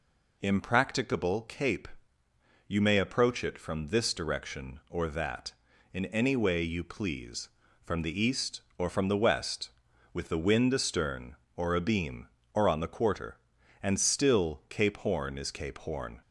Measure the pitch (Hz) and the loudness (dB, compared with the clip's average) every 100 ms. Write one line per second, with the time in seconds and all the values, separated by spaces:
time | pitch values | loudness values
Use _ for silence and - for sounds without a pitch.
0 | _ _ _ _ 101 98 - 120 135 - | _ _ _ _ 0 0 4 2 2 -2
1 | 113 98 87 107 113 - 139 87 - - | -2 -2 0 -2 -4 -2 -2 -2 -6 -18
2 | _ _ _ _ _ _ _ 101 104 101 | _ _ _ _ _ _ _ 2 6 6
3 | 90 - 123 123 80 - - 78 76 110 | 4 4 4 4 -6 -6 -8 -6 0 0
4 | 113 - 78 69 - 76 65 65 _ 87 | 0 -4 -4 -4 -6 -12 -12 -16 _ -2
5 | 82 76 76 60 - _ _ _ _ 92 | -2 -2 -4 -6 -12 _ _ _ _ -6
6 | 95 110 131 131 101 87 85 85 82 - | -2 0 2 2 2 2 0 -2 -6 -4
7 | 101 67 60 - - _ _ _ - 85 | -4 -4 -8 -12 -14 _ _ _ -4 -2
8 | 80 85 117 131 - - _ - 87 - | -2 0 0 0 -6 -10 _ -4 -2 0
9 | 95 101 110 67 - - - _ _ _ | 0 4 4 2 -2 -10 -12 _ _ _
10 | _ 87 82 82 90 110 127 131 - 90 | _ -8 -4 0 4 4 4 2 0 -2
11 | 73 65 64 - _ - 87 87 87 107 | -2 -4 -12 -20 _ -4 0 0 2 0
12 | 76 60 58 _ _ 107 101 78 82 - | 0 -8 -16 _ _ 2 4 2 -2 0
13 | 113 - 55 - _ _ _ _ 98 98 | 0 0 -6 -14 _ _ _ _ -2 0
14 | - - 139 113 82 76 _ - 104 - | 0 2 4 4 2 -4 _ 0 0 0
15 | 113 85 69 67 69 - 71 - - 73 | -2 -2 -4 -6 -8 -8 -10 -8 -8 -6
16 | 60 64 _ | -8 -12 _